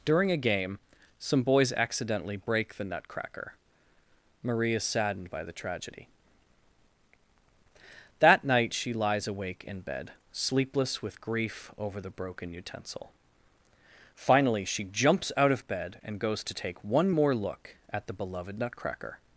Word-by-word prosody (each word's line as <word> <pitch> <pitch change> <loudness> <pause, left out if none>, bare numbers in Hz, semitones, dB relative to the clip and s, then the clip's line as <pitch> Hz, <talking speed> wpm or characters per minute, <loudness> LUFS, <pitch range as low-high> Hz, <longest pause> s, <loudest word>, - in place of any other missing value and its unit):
During 175 +5 +4
a 175 - +3
game, 100 -7 0 0.4
some 140 -4 +2
boys 135 0 +5
accidentally 110 -4 -1
break 110 +2 -1
the - - -5
Nutcracker. 90 -3 -8 0.9
Marie 115 -1 +1
is 110 -2 0
saddened 100 -6 -1
by - - -7
the - - -11
tragedy. - - -9 2.1
That - - +10
night 125 -4 +4
she 120 - -2
lies 105 -1 0
awake 95 -3 -6
in 95 -2 -9
bed, - - -8 0.2
sleepless 135 0 0
with 105 -4 -8
grief 115 -1 -4
over 105 -1 -6
the 95 -1 -10
broken 90 -1 -9
utensil. 90 - -11 1.0
Finally, 130 -6 +5
she 105 +3 -2
jumps 130 - +3
out 140 0 +6
of 130 0 -2
bed 95 +7 -6
and 105 -2 -8
goes 110 -2 -2
to - - -5
take 90 - -7
one 150 - +3
more 150 -6 +4
look 105 -4 -6
at - - -5
the - - -8
beloved 95 +1 -8
Nutcracker. 120 -1 -6
110 Hz, 145 wpm, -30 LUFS, 100-130 Hz, 2.1 s, That